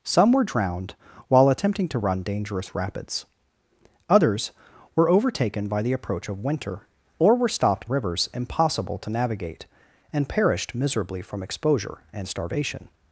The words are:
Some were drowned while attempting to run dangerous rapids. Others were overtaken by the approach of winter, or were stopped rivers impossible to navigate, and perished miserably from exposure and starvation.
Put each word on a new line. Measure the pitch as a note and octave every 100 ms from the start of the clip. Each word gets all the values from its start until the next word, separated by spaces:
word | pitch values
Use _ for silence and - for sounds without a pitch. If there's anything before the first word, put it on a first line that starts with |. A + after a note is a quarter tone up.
Some | - - G#3+
were | C4+
drowned | A#3 A#2+ F#2+ F2+ F#2+ - - - -
while | C3 C#3
attempting | C3+ G3+ G3+ F3+
to | B2
run | G2+ F#2
dangerous | F#2 G#2 G#2 G2 -
rapids. | F#2 F#2+ - - - - _ _ _ _ _ _ _ -
Others | G3+ D3 G#2 - _ - - - -
were | D#3+
overtaken | F#3 B3+ - A2+ G#2+ G2+
by | G#2
the | A#2
approach | B2+ - F2+ -
of | G2
winter, | A#2+ D3+ - F#2+ _ _ _ _
or | F3 A#3+
were | B3
stopped | - A2+ F#2+ -
rivers | C3+ G#2+ E2+ -
impossible | B2 A#2+ - D#3+ - F#2+ F#2+
to | -
navigate, | A2+ B2 G#2 E2+ - - _ _ _ _
and | D3 C#3
perished | - G3 F#2 -
miserably | A#2 C3+ A#2 G2 F#2+
from | - G2+
exposure | F#2+ - D3+ C3+ F#2+ - _
and | G#2 F#2
starvation. | - F2 D3 - - - _ _